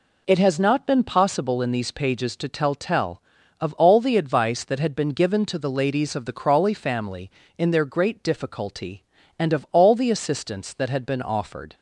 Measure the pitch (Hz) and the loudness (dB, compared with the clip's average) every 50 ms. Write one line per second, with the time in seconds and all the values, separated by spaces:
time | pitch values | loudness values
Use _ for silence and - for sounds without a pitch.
0 | _ _ _ _ _ - 190 170 196 196 160 156 190 202 240 269 _ - 269 262 | _ _ _ _ _ 0 2 4 4 2 4 4 2 2 2 2 _ 0 2 2
1 | 233 - - 180 196 196 - - 139 127 123 123 123 123 123 123 120 - - - | 0 2 2 2 2 2 0 -4 -4 -2 -2 -2 0 0 0 -2 -4 -4 -6 -4
2 | 139 131 131 113 123 120 - _ - 139 - - 156 143 143 _ - - 180 143 | -2 -2 -2 -2 -4 -6 -6 _ -10 -10 -6 -2 -2 -2 -2 _ -4 -2 -2 0
3 | 107 87 87 - _ _ _ _ _ _ _ _ 165 156 156 - 160 175 202 233 | 0 -2 -8 -14 _ _ _ _ _ _ _ _ -6 -6 0 4 6 8 8 6
4 | 226 269 247 202 160 131 143 123 113 113 120 - - _ 139 131 156 160 131 - | 4 2 0 0 0 2 2 2 2 2 -2 -4 -4 _ -4 -2 -2 -4 -2 -2
5 | 147 147 135 - 175 180 202 214 208 - - 160 139 143 131 135 135 143 135 147 | -2 -2 2 0 0 2 2 0 -2 -2 -4 -6 -4 -4 -2 0 -2 0 0 -2
6 | 151 143 - 147 117 123 117 - - 151 143 151 180 208 208 - - 143 123 117 | -2 -2 -4 -8 -8 -8 -10 -4 0 2 2 4 2 0 -2 -4 -4 -4 -4 -4
7 | 107 101 95 90 92 98 _ _ _ _ _ - 170 170 170 160 151 135 - 165 | -6 -8 -10 -12 -14 -16 _ _ _ _ _ -2 0 2 2 2 0 0 0 0
8 | 180 220 - _ _ 165 156 - - - - - 107 101 _ - 98 90 98 - | 0 0 -2 _ _ -4 -2 -2 -6 -10 -8 -8 -10 -10 _ -12 -12 -12 -12 -16
9 | _ _ _ _ _ _ _ - 165 160 156 143 131 _ - 170 180 202 240 226 | _ _ _ _ _ _ _ -4 -2 -2 -2 -2 -4 _ 4 6 6 6 6 4
10 | 262 240 214 - - - 143 - - - 104 98 - - - - 135 123 135 139 | 0 -2 -2 -2 -2 -6 -6 -6 -6 -10 -10 -10 -10 -14 -6 -6 -4 -4 -4 -4
11 | 123 - 135 127 120 - 110 107 98 - - 73 73 76 - _ | -4 -4 -6 -6 -4 -4 -4 -4 -4 -6 -12 -14 -14 -14 -18 _